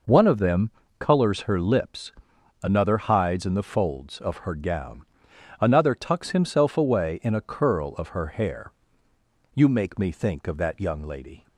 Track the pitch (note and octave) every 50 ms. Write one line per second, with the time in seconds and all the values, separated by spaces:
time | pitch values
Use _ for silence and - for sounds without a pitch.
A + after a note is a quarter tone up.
0 | _ - A#2+ F3 A3 G#3 C#3 G#2 G2 F2+ F2 F2+ G#2+ A2 _ _ _ _ _ _
1 | - - D3 C#3+ A#2+ G#2 G2 - - - G2+ F2+ F2 G2 B2+ B2 - _ - -
2 | - - _ - _ _ _ _ _ _ _ _ - F#2 G2 G#2 G2+ G2+ G#2+ A2
3 | - - G#2+ G2 F2+ F2 F2+ F#2 - F#2+ F#2 G2+ G2+ - - A2 G2 E2 C#2 C2
4 | C#2 C#2+ - - - G2+ - - - F#2 E2+ D2+ D2+ F2 E2+ D2+ C2 A#1+ A1 -
5 | - _ _ _ _ _ - - - - - _ G#2+ A#2 B2+ D#3 D#3+ D3 A#2+ _
6 | - - E3+ F3 - - - F3+ F3+ - - D3+ D3 C#3+ - E3 D#3 C3 A#2+ G2
7 | E2+ D#2+ E2 - - A#2+ A2 A2 - - - - C#3+ C#3 G#2 D#2+ D2 C#2+ - -
8 | E2 - - F#2+ E2 D#2 - - A2 F2+ C2 A1+ - - _ _ _ _ _ _
9 | _ _ _ _ _ _ _ _ _ _ _ C3 D3 C#3 B2+ A2+ G2 F#2 - -
10 | G2+ F#2 E2 - - G#2+ E2+ C#2 - F#2 D#2+ D2+ F2 E2 - - G2 F2 D#2 D2+
11 | D2 D2+ D2 C#2 C2 C2+ - - _ _ _